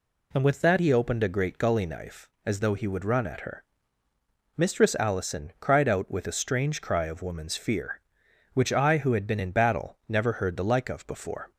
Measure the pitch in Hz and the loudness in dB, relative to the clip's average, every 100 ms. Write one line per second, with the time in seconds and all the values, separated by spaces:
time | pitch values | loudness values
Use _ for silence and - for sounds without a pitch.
0 | _ _ _ 143 139 135 170 185 170 120 | _ _ _ 2 2 4 2 4 4 4
1 | 123 117 104 98 92 - 117 110 87 71 | 2 0 0 0 -2 0 2 2 -2 -6
2 | - - - _ - 101 107 98 104 92 | -12 -16 -20 _ -4 0 0 0 -2 -2
3 | 101 123 104 - - - _ _ _ _ | 0 -2 -2 -8 -10 -12 _ _ _ _
4 | _ _ _ _ _ - 180 - 117 - | _ _ _ _ _ -2 -2 4 4 4
5 | 110 95 - 82 76 _ - 139 135 95 | -2 -2 -4 -8 -10 _ 2 4 4 0
6 | 98 92 85 - - 127 143 151 - 90 | 0 -6 -6 -6 -2 -2 -2 -4 -2 -2
7 | 82 82 90 85 78 - - 98 64 - | 0 -6 -8 -8 -8 -6 -2 -2 -4 -12
8 | _ _ _ _ _ - 127 - 143 156 | _ _ _ _ _ 0 2 2 4 2
9 | 135 113 101 104 92 113 117 107 - - | 2 0 0 -2 0 2 4 2 -6 -14
10 | - 107 117 - 95 90 98 127 - 78 | -2 0 0 0 -2 -2 0 0 -2 -10
11 | - - - - - | -10 -10 -8 -10 -10